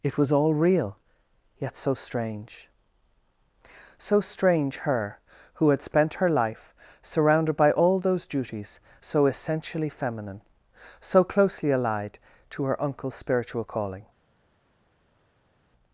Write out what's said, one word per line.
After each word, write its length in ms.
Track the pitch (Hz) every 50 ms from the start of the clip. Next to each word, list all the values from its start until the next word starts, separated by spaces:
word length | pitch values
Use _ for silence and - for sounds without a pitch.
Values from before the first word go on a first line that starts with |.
| -
It 140 | 143 -
was 140 | - 147 131
all 220 | 151 139 151 160 156
real, 440 | 147 165 180 190 170 120 98 98 _ _ _ _ _ _ _ _ _ _ _ _ _
yet 160 | 139 127 -
so 180 | - - 143 131
strange. 760 | - - - - 123 113 113 107 104 107 - - - - _ _ _ _ _ _ _ _ _ _ _ _ _ _ _ _ _ _ _ - - - - - - -
So 220 | _ - - 208 208
strange 580 | 196 - - - - 185 175 160 143 135 135
her 420 | - - 151 135 117 104 101 - _ _ _ - - - _ _
who 140 | - 156 151
had 120 | 139 135
spent 340 | - - - 151 151 156 -
her 140 | - 190 175
life 440 | 160 131 117 110 113 - - - _ _ - - - _
surrounded 540 | - - - 165 151 151 151 160 160 156 151
by 160 | - 151 151
all 280 | - - 170 180 190 190
those 260 | 180 190 185 175 -
duties 540 | - - 139 123 - - 107 104 - - - _ _ - _
so 260 | - - - 151 143
essentially 600 | 139 - - - - 156 160 - - - 160 156 147
feminine, 540 | - - 143 123 113 110 104 101 95 104 _ _ _ _ _ _ _ - - - - _
so 240 | - - - 190 180
closely 460 | - - 202 202 190 - - - 147
allied 460 | 135 127 123 113 107 104 104 101 - - _ _ _ _ _ _
to 140 | - - 143
her 160 | 135 131 -
uncle's 340 | 147 143 135 - - 135 -
spiritual 500 | - - - 131 123 113 - - 120 110
calling. 400 | - - 113 104 98 92 98 110 _ _ _ _ _ _ _ _ _ _ _ _ _ _ _ _ _ _ _ _ _ _ _ _ _ _ _ _ _ _ _ _ _ _ _ _ _